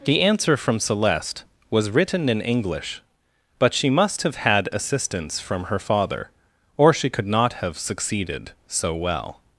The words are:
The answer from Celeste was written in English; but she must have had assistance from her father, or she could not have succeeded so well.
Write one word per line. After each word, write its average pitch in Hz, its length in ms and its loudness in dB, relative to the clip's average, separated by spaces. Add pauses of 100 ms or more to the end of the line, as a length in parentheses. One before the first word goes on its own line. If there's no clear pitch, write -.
The 156 180 2
answer 185 360 2
from 113 220 0
Celeste 104 640 0 (260)
was 107 220 2
written 165 360 0
in 110 140 0
English; 101 600 -4 (560)
but 123 140 6
she - 160 0
must 180 340 2
have 156 140 -2
had 104 340 2
assistance 95 680 -4
from 92 260 -4
her 101 120 -2
father, - 540 0 (480)
or 151 160 8
she - 160 -2
could 101 180 -4
not 113 260 2
have 87 240 -6
succeeded 90 760 -6 (140)
so - 280 -4
well. 82 480 -4 (160)